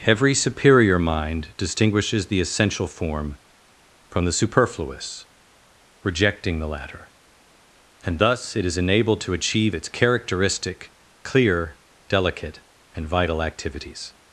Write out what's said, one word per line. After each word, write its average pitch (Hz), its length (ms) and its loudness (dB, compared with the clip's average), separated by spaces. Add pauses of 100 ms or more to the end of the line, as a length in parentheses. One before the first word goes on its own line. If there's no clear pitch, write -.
Every 123 300 4
superior 123 640 6
mind 80 600 -2
distinguishes 104 680 0
the 95 160 -2
essential 98 460 -2
form 76 500 -6 (720)
from 87 160 0
the 87 60 0
superfluous, - 960 -2 (760)
rejecting 98 560 0
the 78 100 -4
latter, 71 440 -12 (920)
and 85 140 -2
thus 117 380 2
it 101 100 0
is 87 140 -2
enabled 101 420 2
to 92 120 -4
achieve 107 420 -2
its 82 160 -10
characteristic, 98 1040 -2 (320)
clear, 87 540 2 (280)
delicate, 87 540 -2 (340)
and 80 120 -8
vital 82 360 0
activities. - 680 -10 (200)